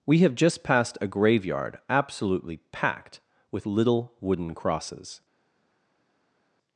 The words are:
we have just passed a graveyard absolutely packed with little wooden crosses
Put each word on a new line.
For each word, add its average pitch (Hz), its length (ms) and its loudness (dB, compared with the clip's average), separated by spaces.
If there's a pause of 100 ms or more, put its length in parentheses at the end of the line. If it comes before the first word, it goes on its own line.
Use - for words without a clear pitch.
we 156 140 4
have 170 140 6
just 156 300 2
passed 123 360 0
a 104 80 -4
graveyard 95 800 0
absolutely 95 680 -2 (140)
packed - 480 -6 (320)
with 101 160 -8
little 117 560 0
wooden 87 320 -2
crosses - 640 -6 (1600)